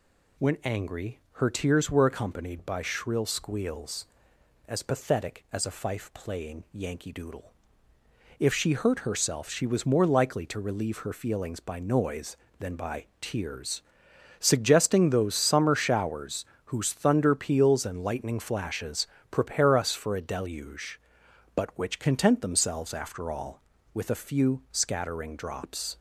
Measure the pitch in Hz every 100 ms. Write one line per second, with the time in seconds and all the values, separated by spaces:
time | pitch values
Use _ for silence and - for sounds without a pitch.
0 | _ _ _ _ 139 151 131 107 90 87
1 | 101 - _ - 127 - 143 151 147 143
2 | 131 - 104 85 87 87 92 92 87 -
3 | - 117 110 - - 104 90 76 - -
4 | - _ _ _ _ _ - 110 - 131
5 | - 127 92 - _ 95 98 - 104 101
6 | - - - 92 78 80 - 104 92 87
7 | 92 90 82 - - _ _ _ _ _
8 | _ _ _ - 143 - 165 139 233 254
9 | - 98 - 80 - - 123 117 135 143
10 | 180 135 131 101 82 107 101 101 110 110
11 | 104 - 120 104 87 85 - 87 90 127
12 | 80 76 78 - _ _ 92 85 80 73
13 | - _ - 117 82 65 65 - _ _
14 | _ - - - - 135 110 156 - 196
15 | 175 123 104 - - 151 151 147 - 117
16 | 87 76 69 - - _ - 117 104 -
17 | 147 147 147 139 - 139 135 135 104 90
18 | 95 123 113 113 - 110 87 - 80 73
19 | - - _ - 123 - 143 131 - -
20 | 107 98 82 92 92 80 71 71 - -
21 | _ _ _ - _ - 101 - 90 -
22 | 147 131 208 240 95 87 - 82 82 80
23 | 76 - 82 73 67 - _ _ _ 107
24 | - 117 - 139 131 131 _ - - 90
25 | 85 82 78 78 82 69 - - - -